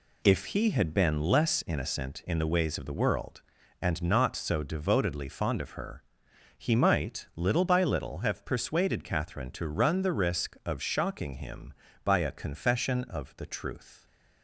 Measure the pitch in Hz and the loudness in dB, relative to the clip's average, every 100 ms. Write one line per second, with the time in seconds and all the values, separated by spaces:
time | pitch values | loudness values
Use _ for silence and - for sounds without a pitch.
0 | _ _ 104 95 - 202 226 135 82 82 | _ _ 4 4 2 0 2 2 2 4
1 | 85 76 78 131 160 - - 76 71 - | 4 4 4 4 2 -2 -2 -4 -4 -4
2 | 67 - - 82 78 85 80 73 69 73 | -6 -6 -2 0 2 2 0 -2 -6 -2
3 | 127 67 - - _ _ _ _ 90 80 | 0 0 -4 -14 _ _ _ _ 0 0
4 | 85 107 127 - - 80 71 78 80 117 | 2 2 2 -2 -2 -2 -2 -4 2 2
5 | 107 71 69 - 107 117 69 - 55 55 | 2 -4 -8 -2 -2 -2 -6 -8 -10 -12
6 | _ _ _ _ - _ - 113 175 85 | _ _ _ _ -20 _ 0 4 4 2
7 | 76 - - - 87 135 185 180 170 85 | 0 -8 -14 0 2 2 4 2 4 0
8 | 60 76 110 101 - 123 - 160 190 107 | -2 -2 -2 -2 -2 -2 0 0 0 -2
9 | - 80 73 - 64 - 80 78 131 185 | -2 -2 -2 -6 -8 -4 -4 2 2 2
10 | 190 131 90 87 - - - 71 - - | 0 2 0 0 -6 -8 -6 -4 -4 -2
11 | 180 190 73 67 64 55 57 - - - | -2 -2 -6 -6 -8 -8 -12 -16 -20 -6
12 | - 98 73 - 80 73 - 123 - 123 | 2 2 2 -2 -6 -2 0 0 0 -2
13 | - 80 67 - - - 71 - - - | -2 -6 -6 -10 -10 -6 -8 -8 -16 -20
14 | _ _ _ _ | _ _ _ _